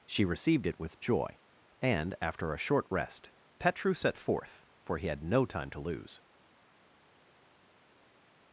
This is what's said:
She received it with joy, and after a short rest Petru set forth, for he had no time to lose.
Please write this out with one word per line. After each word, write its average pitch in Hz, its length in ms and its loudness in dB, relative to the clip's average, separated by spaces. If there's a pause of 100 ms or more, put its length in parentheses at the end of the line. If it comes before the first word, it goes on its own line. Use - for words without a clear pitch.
She - 200 2
received 107 400 2
it 85 140 -2
with 80 200 -8
joy, 92 380 0 (440)
and 95 400 2
after 82 320 -2
a 73 40 -4
short - 320 0
rest - 420 -2 (280)
Petru 185 340 2
set - 240 0
forth, - 480 -4 (180)
for 85 140 -2
he 78 100 -2
had 73 160 -2
no 117 220 4
time 69 260 -6
to 76 80 -8
lose. 71 420 -8 (2250)